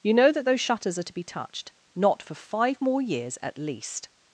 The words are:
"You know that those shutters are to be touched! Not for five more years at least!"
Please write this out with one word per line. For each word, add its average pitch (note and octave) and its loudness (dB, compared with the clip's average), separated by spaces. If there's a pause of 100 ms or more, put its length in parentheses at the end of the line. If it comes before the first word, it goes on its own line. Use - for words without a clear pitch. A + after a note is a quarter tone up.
"You G#3+ 4
know B3+ 8
that D4+ -2
those B3+ 2
shutters G3+ -2
are F3 -4
to - -10
be F3 -8
touched! - -12 (240)
Not F#3 2
for - -14
five A#3 -2
more C4 0
years B2+ -4
at - -8
least!" C#3+ -8 (260)